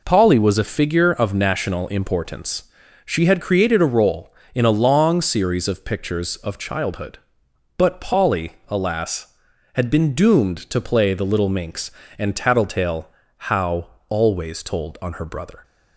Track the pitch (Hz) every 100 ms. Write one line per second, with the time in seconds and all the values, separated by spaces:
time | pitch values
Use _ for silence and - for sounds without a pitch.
0 | - 180 226 127 104 104 104 - 151 165
1 | 175 - 110 98 98 92 - 90 90 101
2 | 95 90 - - - - - _ _ _
3 | - - 165 190 - 180 226 220 160 117
4 | 104 82 - _ _ 123 117 107 123 143
5 | 160 175 - 110 92 90 90 92 - 107
6 | - 87 87 - 104 - - 151 120 90
7 | - - _ _ _ _ _ - 180 -
8 | - 190 185 90 82 _ _ 104 92 82
9 | 85 - - _ _ _ _ - 120 151
10 | 160 127 214 196 98 85 - 123 - 120
11 | 101 92 98 104 101 95 82 - - -
12 | - - 104 98 127 123 101 - 87 80
13 | - _ _ _ - 101 90 87 85 -
14 | _ 107 113 90 82 80 - 90 78 -
15 | 90 82 80 78 85 - _ _ _